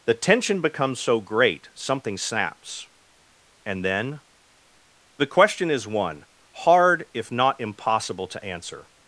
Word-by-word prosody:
The 460 - +4
tension 205 - +3
becomes 135 -6 -1
so 115 - +1
great 95 - +1
something 135 -7 -4
snaps - - -4 0.8
and 95 -2 -6
then? 110 +10 -2 1.0
The 145 0 +1
question 185 +1 +4
is 135 -7 -1
one, 95 -9 -4 0.3
hard, 175 0 +5
if 115 -3 -7
not 130 +3 +1
impossible, 110 -3 -3
to - - -12
answer. - - -11
130 Hz, 125 wpm, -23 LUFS, 105-170 Hz, 1.0 s, hard